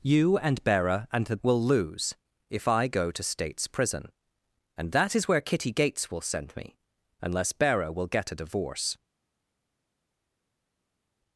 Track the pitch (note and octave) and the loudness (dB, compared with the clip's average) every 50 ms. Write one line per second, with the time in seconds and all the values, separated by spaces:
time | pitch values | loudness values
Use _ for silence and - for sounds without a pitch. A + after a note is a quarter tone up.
0 | - C3+ D3 D3+ D#3 F3 G3 - - D#3 C3+ - - A2+ G#2 F#2+ F2+ F2+ F#2 G2+ | 4 4 4 6 6 4 4 2 2 2 0 2 4 4 4 4 4 4 2 0
1 | A#2 - - A#2+ A2+ - A2+ G2+ - B2 B2 A#2+ A2+ B2 C#3 A#2 F2+ D#2 D#2+ - | 0 -2 -2 -2 0 0 -2 0 2 2 4 4 4 4 4 2 2 -2 -4 -6
2 | - - - _ _ _ _ _ _ _ - G#2 - B2 A2+ A2+ B2 C3 - G2 | -6 -6 -8 _ _ _ _ _ _ _ -8 -2 0 2 2 2 2 0 0 0
3 | F2 E2+ E2+ - - - - - E2+ D2+ - - - - - - C3 - - D2 | 0 0 -2 -4 -6 -6 -4 -4 -4 -6 -4 -6 -8 -6 -2 -2 -2 -2 -2 -6
4 | - - _ _ _ _ _ _ _ _ _ _ _ _ _ - E2+ E2 - C#3 | -10 -12 _ _ _ _ _ _ _ _ _ _ _ _ _ -8 -6 0 2 2
5 | F#3 G3+ - A3+ F#3+ - F#3 D3 - - - D#3+ - B2+ G#2+ - D3 C#3+ - - | 2 2 0 0 2 2 0 0 2 0 -4 -2 -2 -2 0 2 0 0 0 -4
6 | - - F2+ E2 - - - D#2+ D2 C#2+ - - - - _ _ _ _ _ _ | -8 -6 -6 -8 -6 -6 -6 -6 -8 -8 -12 -14 -14 -14 _ _ _ _ _ _
7 | _ _ _ _ - F2+ F2 F2+ F#2 - - _ D3 C#3+ B2 G2+ E2+ D#2 D#2+ F2+ | _ _ _ _ -6 -2 -2 0 -2 -2 0 _ 2 2 2 2 0 -2 -4 -4
8 | F2+ F2 - A2+ F#2+ - F2 - E2 D#2 - G2+ F2 C2 - - - - - _ | -4 -2 -2 -4 -2 -4 -8 -10 -8 -6 -4 -4 -4 -4 -6 -6 -6 -6 -6 _
9 | _ _ _ _ _ _ _ _ _ _ _ _ _ _ _ _ _ _ _ _ | _ _ _ _ _ _ _ _ _ _ _ _ _ _ _ _ _ _ _ _
10 | _ _ _ _ _ _ _ _ _ _ _ _ _ _ _ _ _ _ _ _ | _ _ _ _ _ _ _ _ _ _ _ _ _ _ _ _ _ _ _ _
11 | _ _ _ _ _ _ _ | _ _ _ _ _ _ _